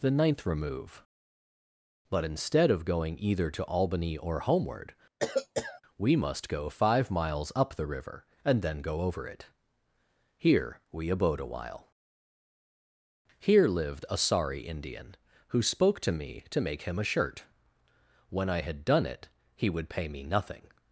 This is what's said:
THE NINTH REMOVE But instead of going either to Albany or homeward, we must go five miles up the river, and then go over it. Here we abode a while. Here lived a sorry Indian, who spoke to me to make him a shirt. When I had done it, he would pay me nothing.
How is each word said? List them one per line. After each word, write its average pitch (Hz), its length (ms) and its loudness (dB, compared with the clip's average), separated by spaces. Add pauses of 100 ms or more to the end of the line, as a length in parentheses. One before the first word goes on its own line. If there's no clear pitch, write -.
THE 135 80 2
NINTH 147 380 4
REMOVE 76 560 -4 (1040)
But 85 160 0
instead - 460 2
of 80 140 2
going 80 340 -2
either 92 320 0
to 92 140 -6
Albany 85 520 0
or 80 220 -4
homeward, 135 560 -2 (1000)
we 123 180 4
must 73 360 -2
go 73 180 -4
five 113 400 2
miles 80 460 -2
up 135 220 0
the 78 100 -4
river, - 400 -8 (180)
and 123 200 2
then 78 180 -4
go 78 200 -2
over 87 260 -2
it. - 180 -14 (920)
Here 80 440 2 (100)
we 82 200 -4
abode 87 300 2
a 67 60 -6
while. 60 460 -10 (1500)
Here 196 300 6
lived 78 420 -2
a 104 80 -2
sorry 69 440 0
Indian, 69 540 -10 (340)
who 120 120 2
spoke 196 380 2
to - 120 0
me 69 380 -6
to - 100 0
make 76 220 -2
him 90 160 -4
a 107 100 -2
shirt. - 360 -2 (880)
When 95 180 0
I 87 140 0
had 73 200 -8
done 139 220 4
it, 64 240 -8 (260)
he 110 140 0
would 82 220 -2
pay 82 180 -4
me 69 140 -10
nothing. 98 400 -2 (280)